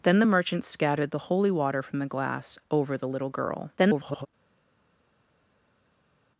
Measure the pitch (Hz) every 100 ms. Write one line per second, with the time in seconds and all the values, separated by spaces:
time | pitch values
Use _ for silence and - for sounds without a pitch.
0 | 175 190 226 185 175 175 - - 151 147
1 | 147 147 - 180 202 175 139 139 - 143
2 | 139 135 131 131 - - _ 151 139 135
3 | 131 131 135 - - - - - 185 151
4 | - - - _ _ _ _ _ _ _
5 | _ _ _ _ _ _ _ _ _ _
6 | _ _ _